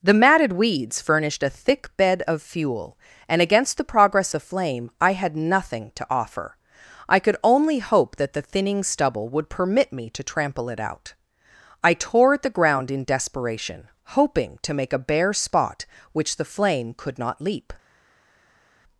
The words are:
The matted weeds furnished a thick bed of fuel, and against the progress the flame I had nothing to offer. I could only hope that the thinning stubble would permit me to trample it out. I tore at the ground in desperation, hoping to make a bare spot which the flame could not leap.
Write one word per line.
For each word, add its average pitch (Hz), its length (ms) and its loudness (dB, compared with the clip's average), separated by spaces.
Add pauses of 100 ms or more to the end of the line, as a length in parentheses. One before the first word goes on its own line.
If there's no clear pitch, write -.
The 202 120 6
matted 269 380 6
weeds 175 460 0
furnished 156 440 0
a 139 60 0
thick - 460 -2
bed 185 320 2
of 160 140 -2
fuel, 131 560 -6 (320)
and 165 100 2
against 214 380 4
the 302 60 -4
progress 202 500 4
the 156 80 -4
flame 139 500 -6 (100)
I 185 120 4
had 185 240 -4
nothing 156 580 -2
to - 160 -10
offer. - 480 -6 (500)
I 190 120 4
could 202 240 0
only 285 340 4
hope 196 380 0
that 139 160 -4
the 147 100 -6
thinning 196 400 -2
stubble 120 460 -2
would 147 200 -4
permit 190 440 0
me 120 180 -12
to - 140 -12
trample 139 460 -6
it 110 100 -10
out. - 340 -10 (720)
I 170 100 4
tore 247 400 2
at 277 80 -4
the 269 80 -2
ground 143 400 2
in 135 140 -4
desperation, 120 840 -6 (320)
hoping 277 440 0
to 151 100 -6
make 139 180 -4
a 135 140 -4
bare 170 280 0
spot - 520 -2 (260)
which - 260 -4
the 151 60 -6
flame 143 480 -2
could 127 280 -10
not 120 200 -6
leap. 175 320 -8 (1300)